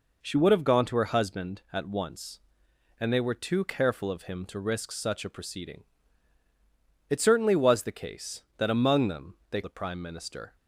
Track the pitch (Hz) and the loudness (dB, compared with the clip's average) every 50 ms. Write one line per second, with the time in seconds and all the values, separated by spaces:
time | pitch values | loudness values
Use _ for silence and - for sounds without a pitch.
0 | _ _ _ _ _ - - 143 156 196 214 175 143 135 123 123 123 - 127 120 | _ _ _ _ _ -2 2 4 6 6 6 4 4 4 4 4 4 2 0 0
1 | 110 - - 117 107 95 - 98 90 90 98 - _ _ - 98 78 95 101 101 | 0 2 2 2 0 0 -4 -8 -8 -8 -8 -10 _ _ -8 -6 -6 -4 -6 -6
2 | 92 78 65 - - - - _ _ _ _ _ _ _ _ _ _ _ _ _ | -6 -6 -10 -14 -16 -16 -16 _ _ _ _ _ _ _ _ _ _ _ _ _
3 | 117 113 120 127 120 123 117 _ - - 175 190 190 - - - 135 127 - - | -2 0 0 0 0 0 -4 _ -4 -2 -2 -2 -2 -4 -2 2 2 2 2 0
4 | 101 98 92 85 - - 92 90 95 - - 101 98 107 113 110 - - - - | -4 -4 -4 -6 -8 -8 -8 -8 -8 -8 -8 -6 -2 -2 -2 -2 -4 -10 -10 -6
5 | - 113 104 - - 95 - - 87 - - 95 87 76 73 - - _ _ _ | -4 -4 -4 -4 -8 -12 -12 -10 -12 -12 -10 -10 -12 -12 -14 -18 -20 _ _ _
6 | _ _ _ _ _ _ _ _ _ _ _ _ _ _ _ _ _ _ _ _ | _ _ _ _ _ _ _ _ _ _ _ _ _ _ _ _ _ _ _ _
7 | _ _ 147 - - 214 226 233 226 214 196 160 131 123 120 113 - 113 - - | _ _ -4 2 4 4 4 6 4 2 4 6 6 6 6 6 2 -10 -10 -8
8 | - 67 53 - - - - - _ _ _ - 110 107 113 117 123 135 143 143 | -12 -12 -10 -12 -12 -14 -14 -14 _ _ _ -4 -2 0 2 2 4 4 4 4
9 | 131 101 82 71 65 - - _ _ _ - 104 - - _ - 104 92 90 90 | 2 0 -2 -6 -12 -16 -20 _ _ _ -6 -6 -6 -6 _ -8 -8 -6 -6 -8
10 | 87 85 85 80 - - - 67 55 - _ _ _ | -8 -10 -10 -12 -12 -12 -12 -12 -14 -14 _ _ _